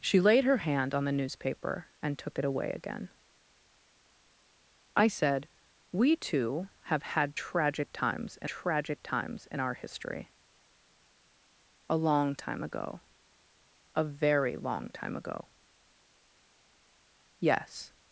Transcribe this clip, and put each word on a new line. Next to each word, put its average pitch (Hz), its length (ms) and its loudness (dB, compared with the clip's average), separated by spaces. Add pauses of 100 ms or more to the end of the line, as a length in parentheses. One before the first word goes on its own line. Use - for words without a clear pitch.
She - 160 6
laid 226 260 8
her 262 120 6
hand 143 380 0
on 139 100 0
the 139 120 0
newspaper - 720 -4 (120)
and 147 160 -2
took - 220 -6
it 147 60 -2
away 135 260 -2
again. - 400 -8 (1800)
I 214 120 6
said 139 400 0 (440)
"We 254 240 4
too 139 540 -2 (160)
have 147 180 0 (100)
had 147 240 0
tragic 151 560 -2
times - 460 -4
in - 120 -6
tragic 151 560 -2
times - 460 -4
in - 120 -6
our 127 160 -2
history." - 580 -10 (1600)
"A 165 60 2
long 147 400 4
time - 260 -6
ago. 53 380 -8 (960)
A 160 80 2
very 143 540 2
long 90 320 -4
time - 260 -6
ago." 50 320 -8 (1900)
"Yes." - 540 -2 (180)